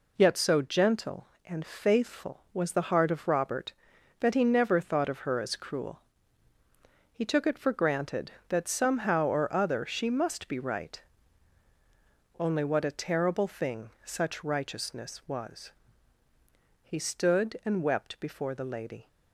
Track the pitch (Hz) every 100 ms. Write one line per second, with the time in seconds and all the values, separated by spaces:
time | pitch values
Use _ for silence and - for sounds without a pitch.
0 | _ - 190 - - 156 139 - 202 220
1 | - - - _ - 165 160 - 208 220
2 | 240 - - - _ 196 175 - 170 175
3 | 165 160 - 147 135 127 - _ _ _
4 | _ _ 233 254 240 240 226 175 - 151
5 | 143 135 - 123 110 - - 139 110 -
6 | _ _ _ _ _ _ _ _ _ _
7 | _ - 220 294 302 277 269 - 160 139
8 | 143 117 67 - _ 175 170 - 254 262
9 | 214 165 151 139 151 180 196 123 - -
10 | 233 254 330 - - 131 127 104 78 -
11 | _ _ _ _ _ _ _ _ _ _
12 | _ _ _ - 170 156 147 151 147 -
13 | - 165 175 175 196 - 143 113 110 _
14 | - - 165 - 151 147 135 - - 120
15 | 120 - - 135 110 - - _ _ _
16 | _ _ _ _ _ _ _ _ _ 160
17 | - - 180 180 220 - 220 202 147 127
18 | _ - 151 - 135 131 131 120 113 110
19 | - _ _